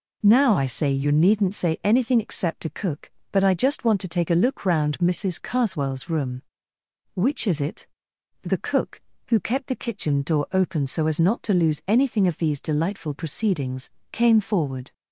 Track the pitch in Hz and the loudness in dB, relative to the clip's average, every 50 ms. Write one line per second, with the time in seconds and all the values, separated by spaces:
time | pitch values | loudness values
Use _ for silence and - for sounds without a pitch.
0 | _ _ _ _ - 202 226 262 285 262 196 139 139 127 - - 160 143 139 139 | _ _ _ _ 4 4 4 6 4 2 2 2 0 -2 -2 0 0 0 0 0
1 | 135 143 147 151 165 190 214 208 208 180 196 - - 165 160 - - 202 220 262 | 0 2 2 4 4 4 4 2 0 -2 -2 -2 -2 -2 -2 0 0 2 2 2
2 | 233 - 262 233 208 - - - - 170 - _ - 156 _ - - 180 139 - | 2 2 0 0 0 -2 -4 -2 -2 -4 -4 _ -8 -8 _ -4 -4 -4 -4 -4
3 | - - _ - _ _ - 196 190 196 185 175 240 277 285 - - 240 214 190 | -10 -20 _ -20 _ _ 0 2 2 2 2 2 0 -2 -2 0 0 0 0 0
4 | - 175 - 175 170 - 170 170 196 262 - - - 190 170 156 151 151 151 - | -2 -4 -2 -2 0 2 2 2 2 0 -2 -2 -2 0 0 2 0 0 0 0
5 | 175 175 180 - - 190 175 - - - - 254 240 208 - 156 139 135 135 131 | 0 0 0 0 -2 -4 -4 -4 -8 -4 -2 -2 -2 0 -2 -2 -2 -2 -4 -6
6 | - - 165 156 139 127 127 131 _ _ _ _ _ _ _ _ _ _ _ _ | -6 -4 -2 -2 -2 -2 -6 -8 _ _ _ _ _ _ _ _ _ _ _ _
7 | _ _ _ 190 175 269 294 - - 190 165 - 139 147 - - - _ _ _ | _ _ _ 0 0 0 0 0 -2 -2 0 0 -2 -4 -4 -10 -20 _ _ _
8 | _ _ _ _ _ _ _ _ - 180 196 - - - - 262 - _ - - | _ _ _ _ _ _ _ _ -4 -4 -4 -4 -2 -2 -2 -2 -2 _ -10 -20
9 | _ - - - _ _ 233 214 - - 233 277 - - 262 _ - 233 214 - | _ -20 -20 -20 _ _ 0 0 0 0 -4 -4 -2 -4 -6 _ -4 -8 -4 -2
10 | - 156 143 139 139 - 160 147 143 _ - 185 185 - - 151 139 131 - - | -2 0 0 0 0 0 0 0 0 _ 0 0 0 0 0 -4 -2 -2 -2 0
11 | 151 160 151 - 165 180 233 - - - 190 180 165 160 156 - _ - 214 247 | 0 0 2 2 2 2 2 0 -2 0 2 2 2 2 0 -2 _ 0 2 2
12 | 277 254 - 220 190 180 165 _ 170 156 147 - - - 151 147 160 190 196 - | 2 2 0 0 0 0 0 _ -2 -2 -2 -2 -2 -2 0 0 0 -2 -4 -6
13 | - 156 143 - 165 156 - - 226 214 185 151 135 127 127 131 - - - - | -6 -6 -6 -4 -4 -4 -4 -2 0 0 0 0 -2 -4 -4 -6 -8 -10 -12 -20
14 | - _ - - 240 233 226 220 196 - 208 180 151 135 131 127 127 - _ _ | -20 _ -4 0 2 4 4 2 2 0 0 0 0 -2 -4 -8 -10 -12 _ _
15 | _ _ | _ _